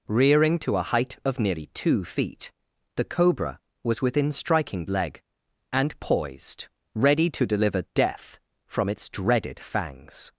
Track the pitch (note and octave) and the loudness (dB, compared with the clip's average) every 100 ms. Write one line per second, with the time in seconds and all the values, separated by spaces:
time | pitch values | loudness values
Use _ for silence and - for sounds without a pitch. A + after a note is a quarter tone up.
0 | - A2 C3+ D3+ D#3 E3 - G2 E2+ A#2+ | -2 2 4 6 4 2 0 -2 0 0
1 | C3 - C#3 B2+ G2+ D#2+ D2 - F3 A#2+ | 0 -4 -4 0 0 0 -4 -2 0 0
2 | F2+ - G2+ - - _ _ _ _ - | 0 -4 -4 -4 -10 _ _ _ _ -6
3 | A#2+ - F3+ B2+ D2+ C2+ _ _ A#2 A2+ | -4 2 2 2 -4 -6 _ _ -2 0
4 | B2 D3 C#3+ C#3+ - D#3+ - F#2 E2+ F#2+ | 2 2 0 -2 2 2 2 -6 -2 -2
5 | E2 - _ _ _ _ _ C3 D3 - | -2 -6 _ _ _ _ _ -2 -2 -4
6 | - A2 D2 C2+ - - - _ _ G#2+ | 0 0 0 -8 -8 -8 -10 _ _ 0
7 | C3+ D3 E3 - A2+ G#2 G#2 F#2 - - | 2 4 0 0 0 2 2 0 -2 0
8 | A#2 - - - _ _ _ - G2 G#2+ | 0 -2 -18 -20 _ _ _ -2 -2 -2
9 | - - F#2+ A#2+ - - - G#2+ E2 C2 | -4 -2 2 2 0 -12 -6 -4 -4 -12
10 | C#2 - - | -14 -10 -10